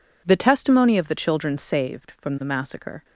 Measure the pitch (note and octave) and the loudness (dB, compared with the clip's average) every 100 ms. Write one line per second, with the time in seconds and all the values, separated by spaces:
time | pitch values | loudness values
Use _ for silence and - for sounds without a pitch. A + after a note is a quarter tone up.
0 | _ _ F3 F#3 B3 C#4 - B3+ B3 G#3 | _ _ 2 4 4 2 4 4 4 2
1 | D#3 D#3 - D#3 D3+ C#3+ - D3+ C3 - | -2 -4 -2 -2 -2 -6 -4 -4 -4 -8
2 | - _ C#3+ C#3 C#3 C3+ C3+ - - - | -18 _ -8 -6 -4 -6 -6 -12 -12 -14
3 | _ | _